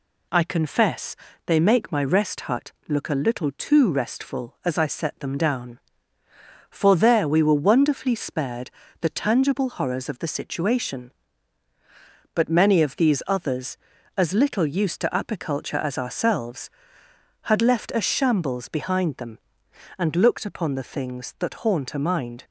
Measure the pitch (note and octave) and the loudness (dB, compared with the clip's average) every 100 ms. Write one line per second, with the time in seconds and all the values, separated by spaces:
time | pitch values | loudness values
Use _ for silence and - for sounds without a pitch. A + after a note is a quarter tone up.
0 | _ _ _ F3+ E3 E3+ D#3 - G3+ B2 | _ _ _ -2 0 -2 -2 2 0 0
1 | - - - _ - D#3+ F3 A#3+ - D3+ | -12 -14 -20 _ 0 4 4 2 0 -2
2 | C#3 F#3 G#3 - - B2+ - _ - D3 | 2 2 0 -8 -6 -6 -6 _ -4 -4
3 | - C#3 E3+ - C#3+ - - D4+ A#3 C#3 | -2 -2 -2 -2 -4 -6 2 4 4 0
4 | A#2+ - - C3 B2 _ F3 E3 D3+ - | -4 -8 -8 -8 -8 _ -4 -2 -4 -4
5 | D3+ _ C3+ C#3 D#3+ C3 B2 A#2+ _ _ | -6 _ -6 -2 -2 -2 -8 -18 _ _
6 | _ _ _ _ - - _ - G3+ F#3 | _ _ _ _ -20 -20 _ 2 4 6
7 | A3 A#3 D#3 D#3 D3+ D3 D#3+ B3 C#4+ C4+ | 6 4 2 2 4 4 6 6 4 2
8 | C4 A#3 - - C3+ A#2+ B2+ _ - _ | -2 -2 -4 -4 -4 -6 -10 _ -20 _
9 | E3 - G#3+ A#3+ C4+ C4 C4 - C3+ B2+ | -4 -2 2 4 4 2 -2 -2 -2 -2
10 | - C#3 E3 - - - F#3 A#3+ - B2+ | -4 -6 -6 -6 -8 -2 0 0 -2 -8
11 | B2 _ _ _ _ _ _ _ _ - | -10 _ _ _ _ _ _ _ _ -20
12 | - _ _ - D#3+ E3 G#3 F#3 D3+ - | -20 _ _ -4 0 2 4 4 2 2
13 | D#3+ C#3+ - F#3+ D3 B2+ B2 - _ _ | 2 2 0 -2 0 -4 -6 -16 _ _
14 | _ - E3 G3 C#4 - D#3 D#3+ G#3 - | _ -2 0 2 2 2 -2 0 -2 -2
15 | - - - F#3+ - D3 - - D3 C#3 | -2 -2 -4 -6 -4 -4 -4 -4 -2 -4
16 | B2 - A#3 E3+ A#2+ B2 - _ _ _ | -6 -2 0 0 -4 -10 -18 _ _ _
17 | _ _ _ _ - G3 A#3 A#3+ - A3+ | _ _ _ _ -2 2 2 0 -2 -4
18 | - - C4+ G#3 C#3+ B2 - D3 D#3+ F#3 | -2 0 2 2 0 -4 -6 -6 -2 0
19 | F3+ - A#2 A2 _ _ _ _ - - | 0 -2 -10 -12 _ _ _ _ -20 -4
20 | E3 D#3+ A3+ - G3+ - D#3 C3+ - - | -2 4 2 2 -10 -4 -4 -2 -6 -6
21 | B2+ B2 B2 _ E3+ - A3+ F3 C3 C#3 | -6 -8 -12 _ -6 -2 -2 0 -2 -4
22 | D3+ F3+ A#2+ A#2+ - | -2 -2 -4 -10 -16